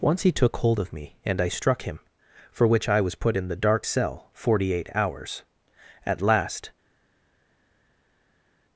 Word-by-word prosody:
Once 165 +6 +2
he 185 - +6
took 125 -7 +2
hold 115 -2 +2
of 95 -2 -4
me 75 -2 -13
and 95 0 -1
I 90 - +2
struck - - 0
him, - - -7 0.5
for 120 - +3
which 115 -1 +3
I 105 +1 +5
was 90 -3 -1
put 110 +5 0
in 90 -1 -3
the 85 - -3
dark 110 +3 +2
cell - - -2
forty 100 -5 +1
eight 85 -2 -3
hours. - - -2 0.6
At - - -2
last - - +1
105 Hz, 165 wpm, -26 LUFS, 90-115 Hz, 0.6 s, he